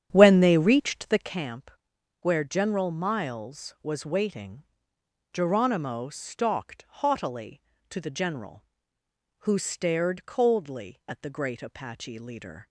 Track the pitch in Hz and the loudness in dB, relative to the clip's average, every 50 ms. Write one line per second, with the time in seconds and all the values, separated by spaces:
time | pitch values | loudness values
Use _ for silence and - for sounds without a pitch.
0 | _ _ - 185 202 202 190 180 180 175 170 160 156 202 254 285 _ - - _ | _ _ 10 10 10 12 10 8 8 8 6 6 6 4 4 4 _ -2 -8 _
1 | - _ 214 208 _ - - 190 151 123 117 127 _ - - _ _ _ _ _ | -4 _ -2 -2 _ -6 -8 -6 -6 -8 -10 -12 _ -20 -20 _ _ _ _ _
2 | _ _ _ _ - 175 175 156 147 135 - 190 202 214 208 196 185 175 165 160 | _ _ _ _ -2 0 0 0 -2 -2 -2 -2 -2 0 0 -2 -2 -4 -4 -4
3 | 180 196 220 220 170 131 120 113 107 120 147 - - - _ _ - 147 151 143 | -4 -4 -2 -4 -4 -6 -8 -8 -10 -12 -14 -16 -18 -18 _ _ -8 -8 -6 -6
4 | - 151 156 190 214 208 - 110 101 95 98 139 _ _ _ _ _ _ _ _ | -6 -4 -2 -2 -2 -4 -6 -12 -14 -14 -16 -18 _ _ _ _ _ _ _ _
5 | _ _ _ _ _ _ - 175 175 170 190 214 247 254 233 175 147 135 120 117 | _ _ _ _ _ _ -4 -2 -2 0 2 2 2 2 0 -2 -4 -4 -6 -6
6 | 123 143 - - - - - - 233 226 196 117 - - - - - _ _ - | -8 -10 -12 -14 -16 -16 -6 -4 -2 -2 -2 -4 -6 -10 -20 -20 -20 _ _ -2
7 | - 285 277 - - 139 123 120 107 104 139 _ _ _ _ _ _ _ - 185 | 0 0 0 0 -4 -8 -8 -8 -12 -14 -16 _ _ _ _ _ _ _ -10 -8
8 | 151 160 135 - 185 175 156 127 104 95 - 107 _ _ _ _ _ _ _ _ | -8 -8 -6 -4 -4 -4 -4 -6 -10 -12 -16 -20 _ _ _ _ _ _ _ _
9 | _ _ _ _ _ _ _ _ - 214 208 185 - - - - 185 170 165 165 | _ _ _ _ _ _ _ _ -2 0 0 0 -2 -6 -8 -4 -2 -2 0 0
10 | 170 180 185 180 _ - - - 240 240 233 214 156 143 135 123 101 92 - _ | 0 -2 -4 -6 _ -10 0 2 4 4 4 2 -2 -6 -12 -10 -12 -12 -16 _
11 | _ - 143 _ - 147 135 - 143 131 120 - - 127 _ - 139 123 113 - | _ -14 -14 _ -10 -10 -6 -4 -4 -4 -6 -8 -12 -16 _ -14 -14 -14 -12 -12
12 | - 131 113 113 117 120 120 110 - 92 78 82 - _ | -14 -14 -14 -14 -14 -14 -14 -14 -14 -16 -16 -18 -20 _